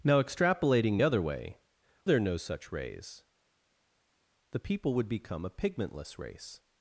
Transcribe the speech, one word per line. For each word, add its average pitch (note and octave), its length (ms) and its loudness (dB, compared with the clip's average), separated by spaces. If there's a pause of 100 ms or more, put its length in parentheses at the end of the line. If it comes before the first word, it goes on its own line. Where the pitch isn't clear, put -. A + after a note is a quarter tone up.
Now C#3+ 160 6
extrapolating C3 840 2
other C3 200 4
way, C#2+ 360 -6 (460)
there D3 160 6
no F#2+ 160 2
such - 340 -6
rays, B1 540 -10 (1300)
the C3 80 -4
people D#3 360 -2
would A#2+ 120 0
become F2+ 380 -6
a F2+ 60 -6
pigmentless A2+ 680 -6
race. - 420 -14 (200)